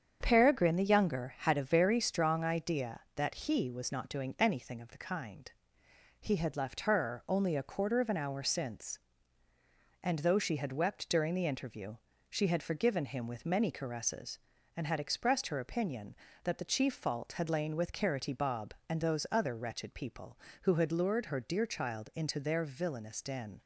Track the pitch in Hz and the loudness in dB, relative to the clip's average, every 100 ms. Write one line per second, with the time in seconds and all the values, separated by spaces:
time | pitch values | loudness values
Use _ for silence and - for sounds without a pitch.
0 | _ _ - 226 254 262 170 170 196 208 | _ _ 6 8 8 8 4 4 6 6
1 | 185 127 127 - - 143 131 165 185 233 | 6 0 -6 -2 2 2 4 4 6 4
2 | - - 160 160 165 165 170 156 120 - | 0 2 2 2 0 -2 0 -2 -2 -8
3 | _ - 147 - - 302 127 123 123 135 | _ -2 -2 -2 -2 0 0 -4 -4 -6
4 | 120 143 131 - 220 147 - 120 117 - | -4 -4 -4 2 2 2 -6 -12 -12 -14
5 | - 180 117 101 - _ _ _ _ - | -6 -6 -6 -12 -18 _ _ _ _ -20
6 | - _ - 190 160 143 131 - - 202 | -20 _ -2 0 0 -2 -4 -2 0 2
7 | 120 123 - 190 196 147 - - 202 240 | 0 -6 -2 0 2 -2 -4 -4 0 0
8 | 226 185 143 139 135 - 135 101 - - | 0 -2 -2 -4 -4 -2 -4 -6 -12 -14
9 | _ _ _ _ _ _ _ _ _ _ | _ _ _ _ _ _ _ _ _ _
10 | 190 160 165 202 - 147 135 131 180 - | -2 2 4 4 2 -2 -2 0 -2 -2
11 | - 170 156 180 170 131 127 110 98 117 | 0 2 2 0 -2 -2 -6 -8 -10 -10
12 | _ _ _ - 190 165 - 151 233 202 | _ _ _ 0 2 2 0 2 2 2
13 | 139 135 117 120 165 185 - - 127 120 | -2 -4 -6 -6 0 2 0 -2 -6 -2
14 | - - - - _ _ _ - 151 156 | -4 -4 -12 -14 _ _ _ -8 -2 -2
15 | 147 - 240 262 - 143 123 240 208 120 | -2 -2 0 0 0 -4 -4 -2 -2 -4
16 | 104 123 - - - 170 - - 269 - | -10 -14 -20 -6 -4 -4 -4 0 0 0
17 | 147 120 - - 160 160 156 156 170 - | -4 -4 -6 -4 0 0 0 -2 -2 0
18 | 202 139 - 127 143 120 107 - - 165 | 0 0 -4 -2 -2 -2 -6 -12 -6 0
19 | 160 156 - 226 160 117 117 - 107 - | 2 0 0 0 0 -4 -6 -6 -10 -8
20 | 127 - 101 - - - - 165 160 165 | -8 -8 -16 -16 -20 -2 2 2 2 2
21 | 185 226 226 135 117 180 226 - 127 110 | 0 0 -2 -4 -2 -2 -2 -2 -4 -4
22 | 110 - 156 147 143 165 156 131 175 127 | -8 -4 -4 -2 0 0 -2 -2 -2 -2
23 | 110 - - 131 107 95 | -8 -10 -6 -6 -8 -12